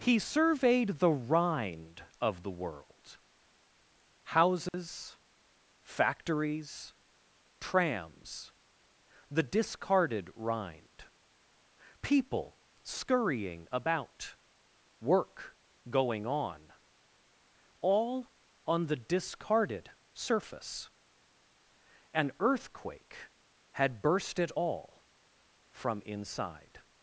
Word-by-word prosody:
He 245 Hz, -2 st, +6 dB
surveyed 250 Hz, -, +4 dB
the 175 Hz, +2 st, +6 dB
rind 120 Hz, -, 0 dB, 0.2 s
of 90 Hz, -2 st, 0 dB
the 95 Hz, -2 st, -7 dB
world: 85 Hz, -5 st, -11 dB, 1.1 s
houses, 180 Hz, +1 st, +2 dB, 0.7 s
factories, 155 Hz, -1 st, -1 dB, 0.7 s
trams, 130 Hz, -, -1 dB, 0.8 s
the 160 Hz, +2 st, +3 dB
discarded 180 Hz, -, +1 dB
rind; 110 Hz, -8 st, -6 dB, 0.9 s
people 275 Hz, -2 st, +1 dB, 0.2 s
scurrying 115 Hz, -, -1 dB
about, 150 Hz, +5 st, -2 dB, 0.6 s
work -, -, +1 dB, 0.3 s
going 120 Hz, -6 st, +2 dB
on, 120 Hz, -, -3 dB, 1.1 s
all 230 Hz, +6 st, +2 dB, 0.4 s
on 170 Hz, 0 st, +2 dB
the 150 Hz, -4 st, -1 dB
discarded 200 Hz, -, 0 dB, 0.2 s
surface. -, -, -3 dB, 1.2 s
An 155 Hz, -3 st, +2 dB
earthquake 235 Hz, +5 st, -2 dB, 0.5 s
had 125 Hz, -6 st, +2 dB
burst 180 Hz, +4 st, +2 dB
it 170 Hz, -2 st, +2 dB
all 170 Hz, -2 st, -3 dB, 0.7 s
from 115 Hz, -5 st, -4 dB
inside. 105 Hz, -1 st, -8 dB
155 Hz, 70 wpm, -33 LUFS, 110-185 Hz, 1.2 s, He